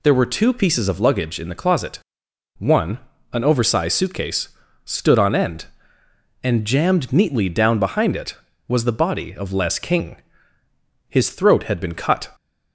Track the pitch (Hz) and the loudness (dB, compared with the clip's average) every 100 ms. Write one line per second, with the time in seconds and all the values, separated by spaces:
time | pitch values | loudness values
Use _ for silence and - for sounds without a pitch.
0 | 151 127 123 - 233 240 190 131 98 90 | 4 4 2 2 0 2 0 0 -2 2
1 | 117 110 80 - 82 87 180 160 87 - | 0 0 -4 -8 -10 -4 0 0 -2 -12
2 | _ _ _ _ _ _ 104 147 82 117 | _ _ _ _ _ _ 2 2 2 -8
3 | - _ _ 120 131 139 113 98 85 - | -10 _ _ -2 2 2 2 0 -2 -2
4 | 185 - 104 - - _ _ _ - - | -4 -4 -6 -6 -10 _ _ _ -12 -2
5 | 160 113 101 101 113 82 - _ _ _ | 4 4 4 2 -2 -6 -16 _ _ _
6 | _ _ _ _ 127 117 107 131 170 185 | _ _ _ _ -2 0 0 0 2 0
7 | 127 139 202 131 95 85 110 113 98 - | 2 2 2 0 0 2 2 4 0 0
8 | 226 85 - - _ _ - 123 117 113 | -2 -2 -8 -16 _ _ -4 0 0 0
9 | 175 113 80 98 95 95 87 - - 175 | -2 -2 -8 -8 -4 -2 -2 -4 -2 -2
10 | 85 - _ _ _ _ _ _ _ _ | -2 -14 _ _ _ _ _ _ _ _
11 | _ 131 - - 202 120 - 90 85 82 | _ 0 0 0 2 2 0 -4 -4 -6
12 | - - - _ _ _ _ | -4 -4 -6 _ _ _ _